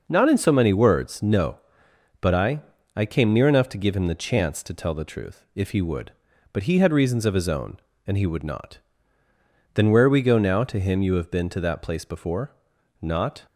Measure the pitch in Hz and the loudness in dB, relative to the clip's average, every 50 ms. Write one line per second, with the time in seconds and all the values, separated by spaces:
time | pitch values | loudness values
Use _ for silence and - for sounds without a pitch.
0 | _ - 151 185 247 311 302 - - 165 147 131 117 107 95 98 120 113 87 69 | _ -2 0 2 4 4 2 4 4 4 4 4 4 4 4 4 4 4 4 2
1 | 64 - - - 107 104 107 98 80 62 - - _ _ _ _ _ _ _ _ | -2 -8 -8 -4 0 0 2 2 0 -2 -6 -12 _ _ _ _ _ _ _ _
2 | _ _ _ _ - 92 87 90 98 117 147 151 - _ _ _ _ _ _ 104 | _ _ _ _ 0 0 2 2 0 -2 -4 -6 -10 _ _ _ _ _ _ -6
3 | 110 - - 143 120 107 107 113 131 147 143 131 123 - - 101 92 101 92 98 | -6 -2 0 0 2 2 4 4 4 4 4 2 0 -2 -6 -4 -4 -2 -2 0
4 | 92 87 82 - - - 127 110 90 73 71 - - - 87 - - 85 78 78 | -2 -2 -4 -6 -6 -2 -2 -2 -2 -2 -6 -10 -12 -12 -12 -8 -6 -6 -6 -6
5 | 78 - - - 52 50 - _ _ _ _ 98 98 - - 101 90 82 73 62 | -8 -10 -12 -14 -14 -14 -16 _ _ _ _ -6 -6 -4 -2 -4 -2 -2 -4 -8
6 | - - _ _ _ _ _ _ _ _ - 104 95 131 180 185 190 180 151 143 | -8 -14 _ _ _ _ _ _ _ _ -8 -6 -2 0 2 2 2 4 4 2
7 | 135 127 123 120 107 110 95 95 85 87 78 69 57 50 50 - _ _ _ _ | 2 2 0 0 0 0 0 0 -2 -2 -4 -4 -6 -10 -14 -18 _ _ _ _
8 | _ - 95 101 101 87 80 80 78 76 69 - - _ - - _ _ _ _ | _ -4 -2 -2 -2 -2 -2 -4 -6 -8 -10 -10 -12 _ -20 -20 _ _ _ _
9 | _ _ _ _ _ _ _ _ _ _ _ _ _ _ _ - 107 107 107 117 | _ _ _ _ _ _ _ _ _ _ _ _ _ _ _ 2 4 4 6 6
10 | 123 139 139 143 123 127 120 113 101 95 92 101 131 - - 101 92 98 92 95 | 6 4 4 2 2 2 2 2 2 2 0 0 -2 -2 -4 -4 -2 0 0 0
11 | 98 92 92 90 85 _ - 90 87 90 - 98 85 85 80 - - - 82 80 | 0 0 0 0 -2 _ -4 -4 -4 -4 -6 -4 -4 -4 -6 -6 -8 -8 -8 -8
12 | - _ 78 - - 85 85 98 135 - _ _ _ _ _ _ _ _ _ _ | -8 _ -14 -10 -6 -6 -6 -6 -8 -10 _ _ _ _ _ _ _ _ _ _
13 | - 80 82 82 101 143 - - - _ _ | -6 -4 -2 -2 -4 -4 -8 -14 -20 _ _